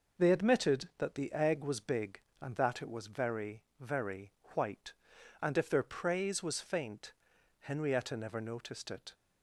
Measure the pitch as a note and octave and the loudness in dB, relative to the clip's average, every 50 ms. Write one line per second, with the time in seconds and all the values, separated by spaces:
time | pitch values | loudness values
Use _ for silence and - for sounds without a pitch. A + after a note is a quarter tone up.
0 | _ _ _ - F3+ F3 F#3 F3 G3 A3+ B3+ A#3 - E3 C#3 C3 F#3+ - _ - | _ _ _ 4 6 6 6 6 6 4 4 6 6 2 2 2 0 -14 _ -6
1 | D3 C#3 _ - C#3 - - D3+ D3+ D#3 D#3+ C#3+ C3+ C#3+ C#3 A2 _ - C3+ A2+ | -6 -4 _ -4 -4 -4 0 2 4 2 2 2 0 -4 -4 -4 _ -2 0 0
2 | G#2+ G2+ - - _ _ _ _ C#3+ C3 A#2 - C3+ A#2+ A#2+ - - - A2+ A#2 | 0 -4 -8 -18 _ _ _ _ -10 -8 0 2 2 2 2 -2 -8 -8 -8 -10
3 | G#2 G#2+ G#2+ - B2+ A#2 A#2 A2 G#2 G#2 G#2+ A2 _ _ _ _ C3+ A2+ C#3+ C#3 | -10 -8 -4 -2 -2 0 0 -2 -4 -6 -8 -12 _ _ _ _ -6 -4 -2 -2
4 | A2+ G2+ F#2+ F#2+ G2 G2 _ _ _ - - E3+ C3 G#2+ G2 _ _ - - _ | -2 -2 -6 -6 -10 -16 _ _ _ -4 0 0 0 0 -2 _ _ -18 -18 _
5 | _ _ - - - - - - - D3+ C#3 E3 D#3+ - E3 C#3 B2 - - - | _ _ -20 -20 -20 -20 -10 -4 -4 0 2 0 2 4 2 2 2 0 -8 -4
6 | - F3 F3 F#3 G3 G3 G3 - - E3 - - - - - E3+ C#3+ A2 G#2 - | 0 0 0 0 0 -2 -2 -2 -2 -2 -4 -4 -4 -2 -2 -2 -2 -4 -8 -12
7 | - - - _ _ _ _ _ _ _ _ _ - - C#3 D3+ D#3 C#3+ C3+ B2 | -14 -20 -20 _ _ _ _ _ _ _ _ _ -6 -4 -4 0 2 2 2 2
8 | A#2+ - C3+ A2+ A2 A2 A2+ A2+ A2 A2+ A#2 A#2+ - - A#2+ - - - G2 - | 0 -2 -6 -6 -6 -4 -6 -6 -4 -4 -6 -8 -8 -10 -10 -10 -8 -8 -10 -10
9 | _ - - _ _ _ _ _ | _ -18 -20 _ _ _ _ _